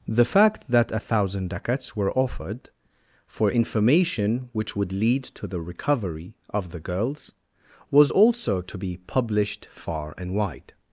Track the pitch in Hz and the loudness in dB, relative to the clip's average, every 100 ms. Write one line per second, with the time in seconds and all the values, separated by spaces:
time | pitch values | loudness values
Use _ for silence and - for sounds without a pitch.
0 | - 110 120 196 214 214 - 123 117 - | 0 2 4 6 4 2 0 2 2 -2
1 | - 110 98 95 92 87 - 135 - 107 | 0 0 0 -2 -4 -4 -4 -4 -4 -2
2 | 98 127 131 - 80 120 - _ _ _ | 0 0 -2 -2 -6 -8 -10 _ _ _
3 | _ _ _ - 104 120 113 110 110 160 | _ _ _ 0 2 2 2 2 4 4
4 | 180 - 104 120 123 107 107 101 95 95 | 2 0 0 -2 -4 -6 -4 -2 -2 0
5 | 113 131 127 - 95 90 82 - - 135 | 0 0 -4 -10 -6 -6 -6 -6 -2 0
6 | 98 78 90 - - 104 90 82 80 90 | -2 -6 -10 -16 -6 -6 -4 -8 -4 -2
7 | 120 147 - _ _ _ _ _ - 139 | -2 -4 -14 _ _ _ _ _ 2 4
8 | 147 170 226 233 - 95 87 95 92 90 | 6 6 4 4 0 -2 -4 -6 -6 -6
9 | - 131 117 104 104 - - - - 80 | -2 -2 2 0 0 -4 -14 -10 -6 -4
10 | 76 - 90 98 101 - - _ _ | -6 -6 -4 -2 -2 -6 -16 _ _